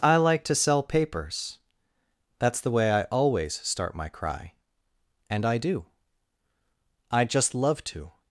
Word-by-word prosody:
'I 155 Hz, +2 st, +7 dB
like 165 Hz, -1 st, +4 dB
to 150 Hz, -, +1 dB
sell 145 Hz, 0 st, +4 dB
papers!' 145 Hz, -, -3 dB, 0.8 s
That's 120 Hz, 0 st, +1 dB
the 130 Hz, -, -2 dB
way 110 Hz, -2 st, +3 dB
I 105 Hz, -1 st, +3 dB
always 125 Hz, -, 0 dB
start -, -, -3 dB
my -, -, -8 dB
cry, -, -, -8 dB, 0.8 s
and 105 Hz, +1 st, -2 dB
I 115 Hz, +1 st, +2 dB
do. 115 Hz, -, -3 dB, 1.3 s
I 120 Hz, 0 st, +4 dB
just 125 Hz, +2 st, +2 dB
love 140 Hz, +4 st, 0 dB
to. 80 Hz, 0 st, -10 dB
125 Hz, 145 wpm, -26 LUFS, 110-150 Hz, 1.3 s, I